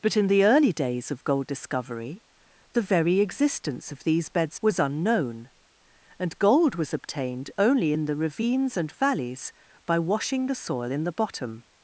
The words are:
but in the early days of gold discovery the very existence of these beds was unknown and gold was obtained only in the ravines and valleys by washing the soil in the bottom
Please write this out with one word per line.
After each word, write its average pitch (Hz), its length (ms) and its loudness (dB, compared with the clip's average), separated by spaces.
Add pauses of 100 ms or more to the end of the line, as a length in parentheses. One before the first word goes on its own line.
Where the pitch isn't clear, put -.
but 214 160 0
in 208 100 4
the 196 160 6
early 240 300 6
days 123 380 -2
of 135 120 -6
gold 139 240 0
discovery 127 760 -8 (500)
the 240 80 2
very 180 380 4
existence 196 720 -2
of 139 120 -12
these 160 260 0
beds - 300 -2
was 214 180 2
unknown 143 720 0 (680)
and 180 200 -4
gold 269 360 4
was 170 180 -4
obtained 131 640 -6
only 208 360 2
in 156 140 0
the 147 120 -2
ravines 233 600 -2
and 160 140 -2
valleys 143 600 -4 (340)
by 170 120 2
washing 214 480 -2
the 262 80 -2
soil 123 360 -4
in 147 140 -2
the 170 80 -2
bottom 117 520 -6 (180)